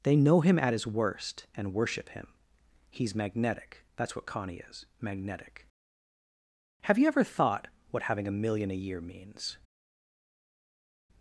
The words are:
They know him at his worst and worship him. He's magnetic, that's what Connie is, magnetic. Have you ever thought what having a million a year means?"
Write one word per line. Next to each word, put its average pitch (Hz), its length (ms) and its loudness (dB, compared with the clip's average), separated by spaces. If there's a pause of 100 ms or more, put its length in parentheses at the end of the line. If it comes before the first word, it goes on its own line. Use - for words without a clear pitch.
They 143 120 4
know 147 260 8
him 175 160 6
at 127 160 2
his 113 160 -2
worst - 580 -2 (100)
and 98 180 -6
worship - 360 -2
him. - 180 -14 (640)
He's 107 260 -4
magnetic, 107 720 -4 (100)
that's - 200 -6
what 120 100 -10
Connie 95 420 -8
is, - 180 -18 (140)
magnetic. 98 680 -10 (1120)
Have 208 160 4
you 285 100 4
ever 302 160 2
thought 110 440 0 (220)
what 120 140 -4
having 104 240 -2
a 98 40 -2
million 107 380 -2
a 95 60 -4
year 92 240 -6
means?" 92 580 -14 (1600)